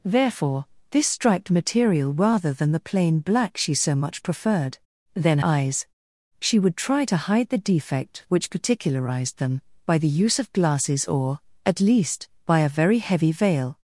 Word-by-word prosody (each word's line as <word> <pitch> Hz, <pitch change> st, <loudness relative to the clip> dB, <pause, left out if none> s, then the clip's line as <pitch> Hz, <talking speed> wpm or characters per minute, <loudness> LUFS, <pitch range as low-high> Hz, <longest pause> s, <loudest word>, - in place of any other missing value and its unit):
Therefore 185 Hz, -, 0 dB, 0.3 s
this 290 Hz, +1 st, +3 dB
striped 210 Hz, -5 st, +1 dB
material 175 Hz, -4 st, +2 dB
rather 190 Hz, 0 st, +2 dB
than 150 Hz, +3 st, -1 dB
the 165 Hz, -, 0 dB
plain 170 Hz, -5 st, 0 dB
black 205 Hz, +6 st, 0 dB
she 155 Hz, -, 0 dB
so 145 Hz, +2 st, +2 dB
much 145 Hz, +1 st, -4 dB
preferred. 175 Hz, -5 st, -2 dB, 0.4 s
Then 165 Hz, -5 st, +2 dB
eyes! 140 Hz, -4 st, 0 dB, 0.5 s
She 225 Hz, -, +3 dB
would 190 Hz, -3 st, +2 dB
try 280 Hz, +2 st, 0 dB
to 195 Hz, -7 st, 0 dB
hide 210 Hz, +10 st, 0 dB
the 255 Hz, -, -1 dB
defect 160 Hz, -8 st, -3 dB
which 175 Hz, 0 st, 0 dB
particularized 130 Hz, -, -2 dB
them, 130 Hz, -1 st, -2 dB, 0.3 s
by 170 Hz, -2 st, +3 dB
the 155 Hz, 0 st, +1 dB
use 200 Hz, -, +2 dB
of 235 Hz, -, -5 dB
glasses 145 Hz, -6 st, +1 dB
or, 135 Hz, 0 st, -2 dB, 0.3 s
at 190 Hz, -1 st, +1 dB
least, 210 Hz, -2 st, +2 dB, 0.2 s
by 165 Hz, -2 st, +4 dB
a 150 Hz, -, +3 dB
very 165 Hz, +11 st, +3 dB
heavy 175 Hz, -7 st, +1 dB
veil. 155 Hz, -7 st, 0 dB
170 Hz, 165 wpm, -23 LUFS, 145-205 Hz, 0.5 s, by